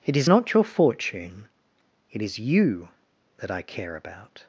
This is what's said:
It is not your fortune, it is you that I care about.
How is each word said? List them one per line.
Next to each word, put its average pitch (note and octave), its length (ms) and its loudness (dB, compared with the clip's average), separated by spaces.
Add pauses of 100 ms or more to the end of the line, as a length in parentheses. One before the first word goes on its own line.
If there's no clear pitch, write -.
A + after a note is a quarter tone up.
It C#3+ 140 0
is C#3+ 140 4
not A3 260 4
your A3 120 4
fortune, G2+ 840 -2 (640)
it G#2+ 100 -6
is G#2 160 -6
you A#2 520 0 (500)
that A#2 100 -10
I F#2 120 -6
care F2 340 -10
about. F2 540 -18